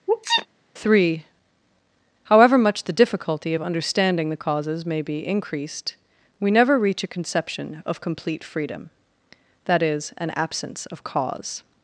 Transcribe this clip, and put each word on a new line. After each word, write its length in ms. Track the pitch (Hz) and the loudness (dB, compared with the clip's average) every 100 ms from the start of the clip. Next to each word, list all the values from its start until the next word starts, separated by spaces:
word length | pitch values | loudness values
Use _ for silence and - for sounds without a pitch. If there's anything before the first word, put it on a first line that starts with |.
| - 453 - 466 - _ _ - | -2 -2 0 -2 -2 _ _ -6
Three, 480 | 214 214 170 160 - _ _ _ _ _ _ _ _ _ | 4 4 4 0 -8 _ _ _ _ _ _ _ _ _
However 340 | - 214 240 262 | 4 8 8 8
much 260 | 214 208 | 4 0
the 80 | - | -6
difficulty 600 | 170 233 196 - 156 165 | 2 2 2 -4 -4 -2
of 100 | 160 | -4
understanding 640 | 175 165 - - 190 170 156 | -2 -4 -2 0 2 2 -2
the 80 | 156 | -4
causes 480 | - 151 151 160 | -2 -2 -2 -6
may 180 | 165 156 | -4 -4
be 220 | 151 151 | -4 -6
increased, 720 | - 202 - 147 151 - - - _ _ _ _ | -2 -4 -4 -8 -8 -10 -12 -12 _ _ _ _
we 100 | 202 | 2
never 260 | 220 247 277 | 4 6 4
reach 280 | 202 185 | 2 0
a 80 | 190 | -6
conception 680 | 180 165 170 - - 147 151 - | -6 -2 -2 -4 -10 -10 -8 -8
of 140 | 170 | -6
complete 420 | 175 160 - 156 | -4 -4 -6 -8
freedom, 460 | - 160 147 92 156 _ _ _ _ - _ _ - | -8 -6 -6 -8 -14 _ _ _ _ -20 _ _ 0
that 160 | 170 | 0
is, 300 | 160 151 - - | 2 -2 -6 -8
an 160 | 165 | -6
absence 520 | - 160 - 143 160 - | -4 -6 -6 -10 -12 -14
of 180 | 175 | -14
cause. 580 | - 151 131 - - - _ _ | -6 -4 -4 -6 -10 -14 _ _